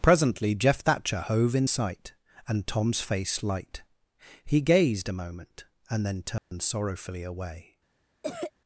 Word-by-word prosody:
Presently 130 -11 +5
Jeff 135 +7 +4
Thatcher - - +1
hove 115 +3 +2
in 135 0 +3
sight, 120 -8 -2 0.3
and 105 -4 -2
Tom's 115 +1 +1
face 95 +1 -2
light; 95 -3 -5 0.6
he 150 +1 +3
gazed 140 - +4
a - - -3
moment, 85 -2 -11 0.2
and 110 -2 -1
then 100 -2 -3
turned 90 -3 -8
sorrowfully 95 -3 -3
away. 90 -2 -10
105 Hz, 130 wpm, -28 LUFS, 90-120 Hz, 0.6 s, Presently